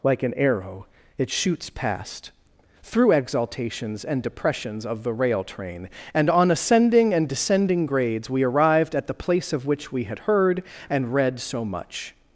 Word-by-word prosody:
Like 135 -1 +1
an 125 - -1
arrow, 95 -8 -1 0.3
it - - -2
shoots - - -1
past. - - -6 0.5
Through 235 0 +4
exaltations 115 -5 -2
and 140 -5 -3
depressions 110 -2 -4
of 115 -2 -6
the 120 - -2
rail 120 -4 0
train, 90 -1 -11 0.2
and 155 +1 +3
on 175 +1 +5
ascending 230 +4 +5
and 160 -3 +1
descending 185 +4 +2
grades, 120 -5 -2
we 130 +1 +1
arrived 155 +4 +3
at 140 - -2
the - - -4
place 180 -2 -2
of 140 -4 -3
which 145 0 -3
we 125 -2 -3
had - - -9
heard 190 -3 +2 0.3
and 130 -3 -2
read 130 -3 +1
so 120 -1 -4
much. 90 -6 -8
135 Hz, 165 wpm, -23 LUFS, 115-165 Hz, 0.5 s, on